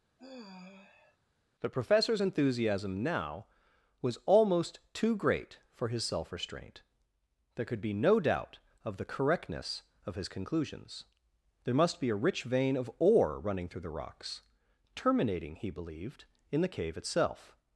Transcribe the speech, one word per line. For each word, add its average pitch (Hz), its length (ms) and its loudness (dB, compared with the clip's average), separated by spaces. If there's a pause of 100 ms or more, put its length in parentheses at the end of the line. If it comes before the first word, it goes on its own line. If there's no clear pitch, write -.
(1600)
The 120 100 -6
Professor's 202 520 2
enthusiasm 110 800 2
now 101 440 -4 (560)
was 123 240 -2
almost 185 520 4 (140)
too 220 240 2
great 110 420 0 (120)
for 120 180 -4
his 117 160 -2
self 82 260 -4
restraint. - 520 -10 (720)
There 120 100 -4
could 113 160 -4
be 104 140 -2
no 180 260 4
doubt 98 380 -2 (260)
of 98 120 -6
the 101 100 -6
correctness 135 760 -2 (220)
of 95 120 -8
his 92 120 -6
conclusions. - 760 -6 (600)
There 131 160 2
must 170 180 4
be 123 120 0
a 107 140 0
rich - 180 0
vein 131 340 2
of 123 220 -4
ore 147 400 6
running 90 300 -4
through 92 120 -10
the 82 80 -8
rocks, - 540 -10 (520)
terminating, 101 600 0
he 98 140 -6
believed, 82 540 -10 (260)
in 147 100 0
the 180 160 -2
cave 82 200 -4
itself. - 600 -2 (180)